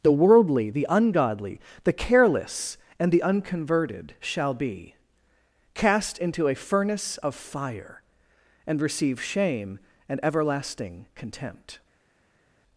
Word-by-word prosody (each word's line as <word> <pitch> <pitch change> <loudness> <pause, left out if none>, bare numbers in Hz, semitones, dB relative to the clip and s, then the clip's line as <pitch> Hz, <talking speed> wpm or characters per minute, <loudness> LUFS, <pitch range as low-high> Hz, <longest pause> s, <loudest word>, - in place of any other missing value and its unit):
The 155 - +7
worldly, 155 - +6
the 145 +6 -2
ungodly, 135 - +1 0.2
the - - +2
careless, 250 +1 +2 0.2
and 175 +1 +1
the 170 -1 +4
unconverted 165 - -2
shall 140 -1 -3
be" 105 - -8 0.8
cast 210 -1 +1
into 170 -3 -1
a 135 - 0
furnace 200 +4 -2
of 145 -3 -5
fire," 135 -8 -10 0.6
and 155 -1 -2
receive 145 -3 -1
shame 110 - -3 0.3
and 135 0 -6
everlasting 145 - -3
contempt. - - -13
155 Hz, 110 wpm, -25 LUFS, 130-190 Hz, 0.8 s, The